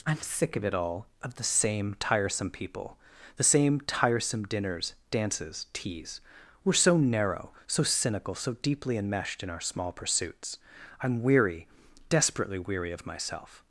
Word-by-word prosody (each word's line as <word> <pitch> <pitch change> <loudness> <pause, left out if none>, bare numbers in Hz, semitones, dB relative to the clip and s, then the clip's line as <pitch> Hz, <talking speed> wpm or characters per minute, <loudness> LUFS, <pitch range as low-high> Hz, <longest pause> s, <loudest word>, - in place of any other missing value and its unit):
"I'm 155 0 -1
sick - - -2
of 115 -3 -3
it 100 - -1
all, 90 +2 -3 0.2
of 135 -4 -9
the 125 - -11
same 105 -3 +2
tiresome 100 -3 +1
people, - - -11 0.4
the - - -2
same 145 -1 +7
tiresome 120 -5 +1
dinners, 95 -4 -4 0.2
dances, 105 -4 -3
teas. 80 -2 -8 0.4
We're 190 - +3
so 180 -1 +7
narrow, 110 - +1 0.2
so - - +2
cynical, - - +1
so 125 - -4
deeply 135 -4 -1
enmeshed 100 -1 -4
in 95 - -7
our 85 -1 -9
small 90 +1 -4
pursuits. - - -2 0.4
I'm 125 -3 -1
weary, 115 -11 +4 0.4
desperately 95 -1 +3
weary 90 -1 -5
of 85 - -11
myself." - - -8
105 Hz, 150 wpm, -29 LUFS, 95-130 Hz, 0.4 s, same